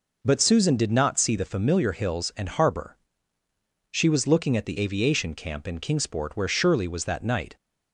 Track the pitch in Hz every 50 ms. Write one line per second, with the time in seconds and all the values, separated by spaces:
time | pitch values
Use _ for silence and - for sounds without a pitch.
0 | _ _ _ _ - 113 139 - - - 226 233 196 180 139 110 117 104 113 127
1 | 139 139 - - - - 113 98 92 - - 98 101 127 175 196 143 101 92 -
2 | 110 92 82 85 85 - - - 101 90 - - 160 147 90 85 - - - _
3 | _ _ _ _ _ _ _ _ _ _ _ _ _ _ _ _ _ _ - -
4 | - 165 156 139 - 135 156 165 - 147 123 107 - - 82 101 104 98 98 98
5 | 110 139 156 - - 82 76 - - 87 76 73 - - 85 82 - - 151 151
6 | - - - 80 76 76 - 107 98 90 - - - 180 170 120 92 85 85 85
7 | - - 87 - - 110 123 101 71 - - _ _ _ _ _ _ _